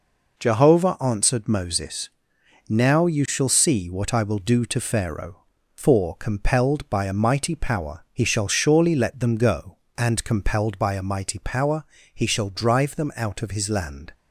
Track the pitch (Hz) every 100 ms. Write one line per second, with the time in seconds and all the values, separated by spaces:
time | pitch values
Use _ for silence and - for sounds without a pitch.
0 | _ _ _ _ 120 107 147 170 180 -
1 | 131 110 - 120 107 104 87 80 78 -
2 | - _ _ _ _ _ - 110 127 151
3 | 175 147 139 - 135 - - 117 87 90
4 | 101 117 104 107 95 120 117 123 - 113
5 | 90 76 85 - _ _ _ - - 117
6 | 85 - - 104 - 127 131 147 - 101
7 | 98 98 113 139 - 165 - 107 76 76
8 | _ - 117 - 101 - 147 156 170 156
9 | 113 123 123 110 117 82 95 - _ -
10 | 117 113 - 110 - 110 110 101 104 98
11 | 95 98 95 - - 123 143 156 - -
12 | _ - 113 - 101 92 117 123 139 -
13 | 151 - 110 - 104 101 101 104 80 69
14 | 71 - _